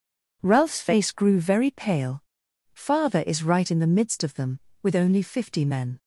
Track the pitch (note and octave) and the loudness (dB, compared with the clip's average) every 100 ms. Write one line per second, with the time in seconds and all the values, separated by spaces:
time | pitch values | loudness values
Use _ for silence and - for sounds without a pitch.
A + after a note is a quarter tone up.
0 | _ _ _ _ F#3 A#3 D#4+ - - A3 | _ _ _ _ 2 4 4 -2 0 0
1 | F#3+ - G3+ G3 E3+ G3+ C4+ - G#3+ D#3+ | 0 0 2 2 2 0 0 -4 -2 -2
2 | B2+ C3+ _ _ _ _ _ - - D4+ | -2 -6 _ _ _ _ _ -14 -2 0
3 | D4+ F3 D#3+ D#3+ D#3+ F3+ F3+ E3 E3 F3+ | 0 0 -2 -4 0 0 2 0 2 2
4 | A3+ - D#3+ - C3 C3 - - G3+ F3 | 0 -4 -6 -4 -6 -8 -14 -6 -2 0
5 | F3+ G3 F3+ C4 A3 F3 C#3+ C3+ B2 B2 | 2 0 -2 -6 -6 -4 -2 -2 -6 -8